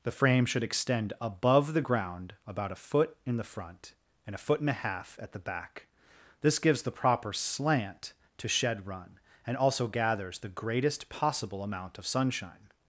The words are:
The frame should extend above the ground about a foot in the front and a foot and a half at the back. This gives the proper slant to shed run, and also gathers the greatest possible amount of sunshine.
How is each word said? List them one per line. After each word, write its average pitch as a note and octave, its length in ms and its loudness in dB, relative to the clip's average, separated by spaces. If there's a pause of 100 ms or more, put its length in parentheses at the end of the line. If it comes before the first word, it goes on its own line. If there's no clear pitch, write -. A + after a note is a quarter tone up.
The A#2+ 80 -2
frame B2+ 340 6
should A#2 180 0
extend A2+ 560 -2
above B2+ 540 4
the D#3 80 2
ground F#2+ 560 -2 (100)
about G2 260 -6
a F#2 40 -8
foot - 400 0 (100)
in A#2+ 120 0
the A#2 60 -4
front F2+ 500 -12 (340)
and G2+ 80 -8
a - 40 -10
foot D3 200 2
and D3 100 0
a C3+ 40 2
half G2 480 -6
at G#2 100 -12
the - 80 -10
back. F2 480 -10 (540)
This D3 180 4
gives D3+ 240 4
the B2 80 -2
proper A#2+ 420 2
slant C3+ 800 -2 (240)
to - 100 -8
shed G#2+ 400 0
run, F#2 320 -12 (280)
and B2 80 -2
also B2+ 320 2
gathers G#2+ 520 0
the G#2+ 100 -10
greatest A#2+ 600 -2
possible G#2+ 540 -2
amount F#2+ 340 -8
of G2 100 -10
sunshine. A#2+ 640 -2 (180)